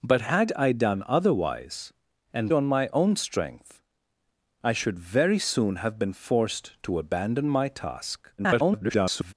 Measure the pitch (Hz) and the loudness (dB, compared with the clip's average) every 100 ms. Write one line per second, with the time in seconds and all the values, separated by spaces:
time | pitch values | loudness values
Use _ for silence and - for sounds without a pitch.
0 | - 127 113 175 226 - 139 120 113 98 | 4 2 4 0 0 2 2 4 2 0
1 | 98 147 196 117 78 58 62 - - _ | 0 2 2 2 0 -4 -10 -14 -16 _
2 | _ _ _ 123 110 156 139 135 135 143 | _ _ _ -4 0 2 2 0 0 2
3 | 190 196 - - 76 60 - - _ _ | 2 0 -2 -2 -4 -8 -20 -20 _ _
4 | _ _ _ _ _ _ 117 117 117 87 | _ _ _ _ _ _ -2 0 -2 -4
5 | 85 110 170 208 - - 104 92 110 110 | -2 2 2 2 0 0 0 0 -4 -2
6 | 101 92 - 120 113 - - _ - 85 | -4 -4 0 2 2 -4 -12 _ -4 -4
7 | 76 87 104 123 147 139 135 - - - | -2 -2 -2 -2 0 0 -2 -4 -8 -8
8 | - - - - 101 120 165 202 101 107 | -12 -12 -16 -2 2 4 2 0 0 2
9 | 92 - - | 2 0 -6